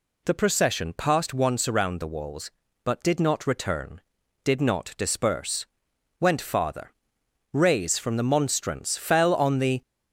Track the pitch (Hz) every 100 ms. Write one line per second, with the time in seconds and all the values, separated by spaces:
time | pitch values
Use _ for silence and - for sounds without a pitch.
0 | _ _ - 175 208 - 151 - 82 -
1 | 147 156 165 131 131 123 - 110 95 87
2 | 80 80 73 73 - _ _ _ - 120
3 | 170 170 160 151 - 127 - 78 65 78
4 | _ _ _ _ - 135 135 90 - -
5 | 92 - 113 80 - - - _ _ _
6 | _ _ 180 160 - 101 78 - - _
7 | _ _ _ _ _ 135 180 131 85 -
8 | 123 113 123 147 139 - - 71 - -
9 | - 165 170 - 139 135 131 127 _ _
10 | _